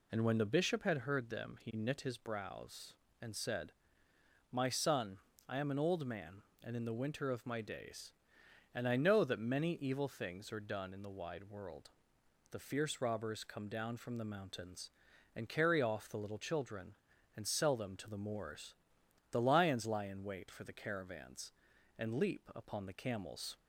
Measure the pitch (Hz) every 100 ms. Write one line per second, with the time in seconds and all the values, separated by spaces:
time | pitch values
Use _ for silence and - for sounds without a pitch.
0 | _ 113 113 113 104 151 - 214 202 151
1 | 120 139 113 107 117 120 - 110 110 143
2 | 135 120 113 107 92 57 60 - - -
3 | _ _ 117 107 - 101 85 _ _ _
4 | _ _ _ _ _ 123 127 - 175 143
5 | 104 95 _ - - 131 147 139 160 180
6 | 131 107 82 101 - _ - 120 113 113
7 | 139 151 139 120 120 117 107 82 - -
8 | - _ _ - - - _ 120 123 123
9 | 165 220 143 104 113 135 165 170 139 135
10 | 139 - 104 90 104 107 104 104 95 95
11 | 101 98 87 85 95 101 95 73 - _
12 | _ _ _ _ _ 113 - 139 151 -
13 | 120 113 110 110 - - 104 113 113 120
14 | - 120 107 101 95 - 90 90 - _
15 | _ - _ - 117 156 165 165 117 107
16 | - 110 104 107 - 160 120 104 92 101
17 | _ _ _ - 104 - 156 123 98 95
18 | 107 101 104 104 78 76 - - _ _
19 | _ _ _ 120 123 151 175 123 110 107
20 | 101 98 101 95 - - 101 - 117 101
21 | 92 82 64 65 - _ _ _ _ -
22 | 113 120 196 139 - - - 107 98 -
23 | 131 113 82 62 - -